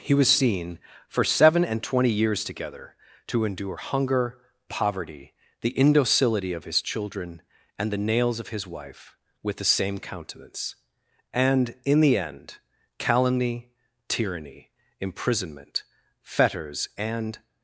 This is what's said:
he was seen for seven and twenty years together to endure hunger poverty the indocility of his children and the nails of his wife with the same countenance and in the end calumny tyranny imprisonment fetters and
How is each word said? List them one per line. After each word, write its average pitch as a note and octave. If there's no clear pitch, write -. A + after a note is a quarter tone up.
he C#3+
was C#3
seen F2
for -
seven D#3+
and A2+
twenty B2+
years G#2+
together C#2
to A#2
endure G2
hunger C3
poverty F2
the B2
indocility B2
of E2
his -
children F#2
and G#2
the G2+
nails A2+
of A2
his G2+
wife D2
with G#2
the G2
same G2+
countenance -
and B2+
in C#3+
the C#3+
end C#2+
calumny B2
tyranny D#2+
imprisonment F2+
fetters E2+
and A2